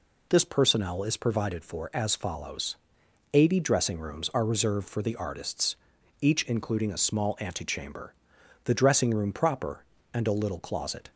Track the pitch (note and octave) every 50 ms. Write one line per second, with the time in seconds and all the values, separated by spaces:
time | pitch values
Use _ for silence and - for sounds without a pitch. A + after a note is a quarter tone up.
0 | _ _ _ _ _ _ - E3+ - - - - C3+ - - A#2 G2 F2+ F2 F#2
1 | G2 G#2+ - - - A#2+ G#2+ A2 G#2 G#2 F#2 E2 - - - D#2+ E2 - - C#3
2 | A2+ G#2+ - - - G2 D#2+ D2+ D2 C#2 - - - - - _ _ _ _ _
3 | _ _ _ _ _ _ - D3 D3+ E3 F#3 F#3 D#3 - A#2 F2 - - F#2 D#2+
4 | D#2+ D#2 D2 D2+ D#2 - - B2 A2 A2 A2+ G#2 A2+ A2 G2+ G2+ G2 - - G#2+
5 | G2 A#2 A2+ - F2 D2 C2+ C#2+ - - - - - - - _ _ _ _ _
6 | _ _ _ _ - C#3+ D#3 D3 - - A#2 A2 - - A2+ A2 A2 G#2 F2+ -
7 | - - - G#2+ G#2 G#2 G2+ - A2 F#2 F#2+ - - - - - C#2 - - -
8 | - - _ _ _ _ _ _ - - - _ _ - B2 - C3 C3+ C#3 -
9 | C3 A#2+ A2+ G#2+ G#2 G2+ G2+ - - E3 C#3 - - D2 D2 - - _ - _
10 | _ _ - A#2+ A2 A2 G2+ G#2 G#2+ G2+ F#2 D#2+ - - G#2 D#2+ D2 - - E2
11 | - - _